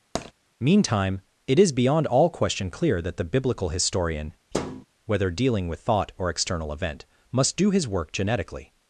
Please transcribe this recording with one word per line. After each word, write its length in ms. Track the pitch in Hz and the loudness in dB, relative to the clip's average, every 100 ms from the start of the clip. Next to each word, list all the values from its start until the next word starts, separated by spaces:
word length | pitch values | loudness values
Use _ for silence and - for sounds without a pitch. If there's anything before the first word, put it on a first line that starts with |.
| _ - - _ _ _ | _ -8 -8 _ _ _
Meantime 600 | 123 208 - 104 95 95 _ _ - | 4 4 4 2 0 -2 _ _ 2
it 100 | 135 | 4
is 140 | 196 | 4
beyond 340 | 127 123 160 131 | 4 2 2 2
all 240 | 123 170 | 2 2
question 400 | - 98 - 95 | 2 -2 -2 -6
clear 320 | - 170 92 | -2 0 0
that 140 | 87 - | -2 -6
the 80 | |
biblical 440 | 85 135 127 117 90 | -2 0 0 -2 -4
historian, 640 | 87 - 95 85 76 76 - _ - - - - _ | -2 -2 0 -2 -2 -8 -12 _ -6 -6 -12 -18 _
whether 240 | - 101 95 | -4 0 0
dealing 380 | 87 131 107 87 | 0 0 0 -2
with 120 | 78 | -4
thought 320 | - 104 85 - | 0 0 0 -4
or 120 | 90 | -4
external 440 | 80 - 87 78 | -2 -4 -4 -4
event, 320 | 76 85 73 - _ _ | -6 -6 -8 -16 _ _
must 260 | 120 139 - | -2 -2 2
do 140 | 202 | 2
his 160 | 190 135 | 2 0
work 240 | 95 80 | -4 -4
genetically. 640 | - 98 120 - 67 62 _ | -4 -2 -2 -4 -12 -16 _